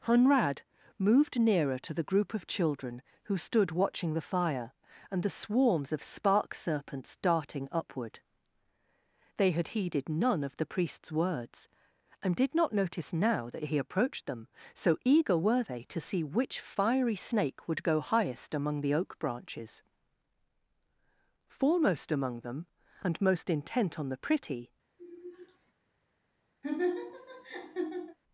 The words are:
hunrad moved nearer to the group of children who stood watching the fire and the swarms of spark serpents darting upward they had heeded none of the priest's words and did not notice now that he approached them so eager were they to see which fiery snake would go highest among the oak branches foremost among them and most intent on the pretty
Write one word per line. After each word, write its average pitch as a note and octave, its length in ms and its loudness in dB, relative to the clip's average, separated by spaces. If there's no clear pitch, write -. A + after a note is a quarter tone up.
hunrad A#3+ 580 4
moved A#3+ 420 4
nearer F3 400 4
to - 140 -8
the D3+ 140 -2
group F#3+ 260 2
of G#3 140 -6
children C#3 560 -2
who G3 140 -2
stood G3+ 340 2
watching E3 440 0
the D#3+ 120 -2
fire D3+ 460 -2
and F#3 100 0
the F#3+ 80 0
swarms G#3 640 2
of D3 80 -4
spark - 520 0
serpents - 640 -4
darting D#3 540 0
upward C3 480 -6
they F#3+ 140 4
had D#3+ 180 -2
heeded F3+ 400 -2
none E3 340 0
of C#3 140 -6
the D#3 80 -2
priest's - 460 -4
words D#3+ 560 -4
and F3+ 120 2
did C4 180 0
not D#4+ 200 2
notice G3 400 -2
now E3 380 0
that - 140 -8
he C#3+ 140 0
approached G3+ 480 -2
them A#2 220 -8
so - 300 2
eager C4 340 4
were A#3 240 2
they B2 220 -6
to - 160 -4
see E3+ 240 0
which E3 360 -2
fiery A#3 560 0
snake - 520 -2
would D#3+ 140 -2
go D#3 180 2
highest E3+ 520 -2
among D3 280 0
the C#3+ 120 2
oak - 260 -2
branches A#2+ 640 -6
foremost C#4 640 2
among C3 300 -2
them C3 260 -6
and E3+ 180 -2
most F#3+ 280 2
intent E3+ 500 -2
on C#3+ 100 -4
the C3 100 -6
pretty B2 540 -4